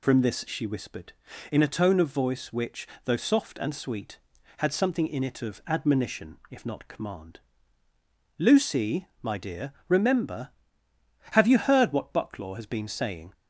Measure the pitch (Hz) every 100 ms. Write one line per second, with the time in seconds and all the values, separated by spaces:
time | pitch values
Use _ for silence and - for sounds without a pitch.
0 | - 131 123 - - - 107 104 - 98
1 | 87 _ _ - - 151 147 - 180 190
2 | 156 143 127 131 - 113 120 - - -
3 | - 120 - 220 - - 143 147 - 107
4 | 98 - _ _ _ - 151 - 190 175
5 | 156 143 131 - 113 98 - 160 151 135
6 | 120 - 80 82 - 123 117 104 - -
7 | 107 90 82 - _ _ _ _ _ _
8 | _ _ _ - 185 277 - 135 107 160
9 | - _ 117 101 101 85 139 _ _ 185
10 | 220 262 180 95 127 _ _ _ _ _
11 | _ _ - 220 214 254 - 269 240 139
12 | - 165 - - 95 98 104 113 107 -
13 | 117 85 85 _